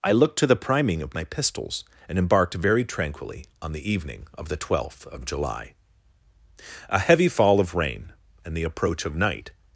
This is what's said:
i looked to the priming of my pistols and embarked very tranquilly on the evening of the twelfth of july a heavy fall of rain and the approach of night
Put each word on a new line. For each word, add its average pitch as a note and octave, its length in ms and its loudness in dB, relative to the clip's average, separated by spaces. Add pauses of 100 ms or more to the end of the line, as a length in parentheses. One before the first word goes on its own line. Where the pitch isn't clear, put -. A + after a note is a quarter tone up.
i G2+ 100 4
looked C3+ 260 4
to D3+ 80 4
the B2+ 80 8
priming A#2 480 0
of C2+ 100 -8
my E2 100 -6
pistols - 600 -6 (260)
and F2+ 80 -2
embarked F#2 380 4
very G2+ 280 2
tranquilly - 640 -8 (160)
on D#2+ 100 -8
the D#2 200 -6
evening D2 440 -6
of D2+ 140 -12
the D2 80 -4
twelfth - 480 -4
of C2+ 200 -14
july B1+ 480 -6 (1160)
a G2 80 0
heavy E3 300 6
fall G2+ 320 4
of F2+ 160 -2
rain C#2 380 -4 (300)
and E2 140 -6
the E2 60 -2
approach E2 420 -2
of D2+ 100 -6
night E2 360 -2 (240)